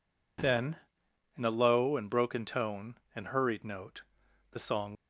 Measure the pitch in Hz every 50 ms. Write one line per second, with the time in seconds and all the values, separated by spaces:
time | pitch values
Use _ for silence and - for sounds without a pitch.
0 | _ _ _ _ _ _ _ - - 135 123 117 123 147 160 - _ _ _ _
1 | _ _ _ _ _ _ _ - 120 117 113 113 123 120 120 120 123 139 147 127
2 | 104 101 113 120 123 120 - 120 110 - - 127 113 107 104 98 104 120 120 _
3 | _ _ _ 117 101 - 131 135 131 123 110 101 - 110 101 95 95 - _ -
4 | - _ _ _ _ _ _ _ _ _ - 120 - - 117 104 101 101 104 _
5 | _